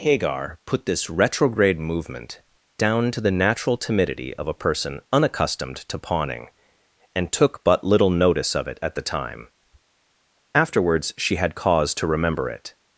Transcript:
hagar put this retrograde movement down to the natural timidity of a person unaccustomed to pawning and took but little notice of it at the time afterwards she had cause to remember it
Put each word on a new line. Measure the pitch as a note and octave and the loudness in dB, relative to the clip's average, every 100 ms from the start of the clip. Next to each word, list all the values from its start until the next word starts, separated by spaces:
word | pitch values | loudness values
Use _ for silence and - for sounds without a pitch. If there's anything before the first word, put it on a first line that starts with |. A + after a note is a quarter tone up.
hagar | D3+ C3+ E2 C2+ C#2+ E2 | 2 2 0 -4 -8 -12
put | - C3 - | -6 -4 -2
this | F2 - | -4 -2
retrograde | E2+ A#2 - C#3 G#2+ G2 E2 | 2 2 4 0 4 2 2
movement | D#2+ E2 D#2+ B1 A#1 - _ _ _ - | -2 -4 -6 -14 -14 -18 _ _ _ -2
down | G#2+ A2+ A#2+ | 0 2 0
to | A#2+ | 0
the | G#2+ | 0
natural | F#2 F#2+ A#2 - A#2+ | 2 2 2 -2 -2
timidity | - G#2 E2 B1+ B1+ | 0 0 0 -2 -10
of | - D2 | -6 -6
a | D#2 | -2
person | F2 D2+ D2 C#2 _ | -2 -2 -6 -10 _
unaccustomed | C#3 D3+ - D2+ - C2+ C2 - | 0 0 0 -2 -2 -8 -10 -10
to | D2 | -12
pawning | - E2+ C#2+ A#1 A#1+ _ _ _ _ _ _ F#2 | -4 -2 -2 -6 -14 _ _ _ _ _ _ -4
and | F2+ | -4
took | - D3 - | 2 2 4
but | - F2 | 2 2
little | F#2 G2+ G2 | 4 4 6
notice | F2 F2+ D#2+ C2+ | 6 4 2 -2
of | - C#2 | -4 -6
it | - | -6
at | D#2+ | -6
the | D2 | -6
time | - D2+ B1 A#1 A1+ _ _ _ _ _ _ _ _ _ _ | -6 -6 -6 -12 -18 _ _ _ _ _ _ _ _ _ _
afterwards | C#3+ D#3+ - F2 E2 - - | 0 2 2 2 2 0 -6
she | - | -4
had | E2+ F2+ - | 0 -2 0
cause | F#2+ E2 D2+ | 2 4 2
to | - E2 | -2 -2
remember | D#2 E2 C#2+ B1+ | 0 0 0 -4
it | A#1 - _ _ | -8 -14 _ _